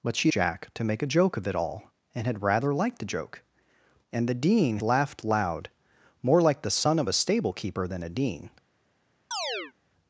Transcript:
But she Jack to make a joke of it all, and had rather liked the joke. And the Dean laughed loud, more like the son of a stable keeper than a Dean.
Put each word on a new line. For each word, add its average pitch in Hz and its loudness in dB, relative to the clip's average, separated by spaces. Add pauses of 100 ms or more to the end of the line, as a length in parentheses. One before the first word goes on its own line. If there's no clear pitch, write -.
But 117 -2
she - 2
Jack 87 0
to 117 -2
make 107 0
a 135 -2
joke 180 4
of 101 -4
it 95 -2
all, 82 -4 (240)
and 110 -4
had 107 -2
rather 117 2
liked 202 -2
the 110 -4
joke. - -8 (680)
And 120 0
the 123 0
Dean 139 2
laughed 127 0
loud, 95 0 (520)
more 147 4
like 156 4
the 101 -4
son 160 2
of 117 0
a 92 0
stable 185 0
keeper 92 -4
than 90 -6
a 82 -6
Dean. 107 -4 (1600)